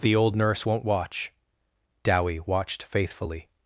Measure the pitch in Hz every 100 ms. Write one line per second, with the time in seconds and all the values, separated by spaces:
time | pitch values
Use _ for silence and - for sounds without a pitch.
0 | 117 107 113 104 107 104 110 110 107 98
1 | 85 - - _ _ _ _ _ _ _
2 | - 90 90 82 82 95 95 - - 101
3 | 95 - 98 82 - _